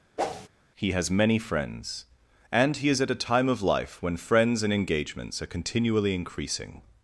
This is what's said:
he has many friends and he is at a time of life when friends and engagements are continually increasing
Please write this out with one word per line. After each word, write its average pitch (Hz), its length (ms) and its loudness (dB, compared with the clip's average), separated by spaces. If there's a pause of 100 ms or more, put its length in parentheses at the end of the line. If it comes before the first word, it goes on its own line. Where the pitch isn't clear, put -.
(760)
he 98 140 0
has 87 200 0
many 110 280 4
friends 67 680 -6 (440)
and 139 260 2
he 143 120 0
is 131 120 2
at 131 100 0
a 123 100 -2
time 127 280 2
of 110 140 0
life 71 400 0
when 85 140 -2
friends 113 460 2
and 104 100 0
engagements 80 680 -2
are 78 60 -6
continually 107 680 0
increasing 73 680 -6 (200)